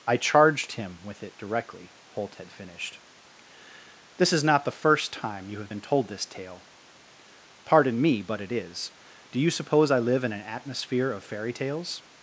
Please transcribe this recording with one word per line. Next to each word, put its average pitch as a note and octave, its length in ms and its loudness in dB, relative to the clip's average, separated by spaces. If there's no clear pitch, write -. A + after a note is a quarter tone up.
I A#2+ 100 2
charged D3+ 560 4
him F2+ 300 -10
with G2+ 200 -12
it G2 140 -14
directly G2+ 560 -6
Holt - 260 -8
had F#2 160 -16
finished. - 480 -14
'This F3+ 160 4
is D#3 100 2
not D3+ 220 4
the - 60 -2
first - 420 2
time G2+ 360 -8
you G#2 100 -8
have G#2 120 -12
been G#2 120 -8
told B2+ 280 0
this G2 160 -8
tale.' F#2 400 -14
'Pardon C3 360 4
me, C3 220 4
but G2+ 180 -6
it G2 100 -10
is. F#2 420 -8
Do B2 80 -2
you D#3+ 120 4
suppose D3+ 400 4
I C3 80 6
live B2 260 2
in A2 80 -2
an G#2 80 -8
atmosphere B2 680 -4
of G2 120 -8
fairy A2 300 -6
tales? C#3+ 500 -6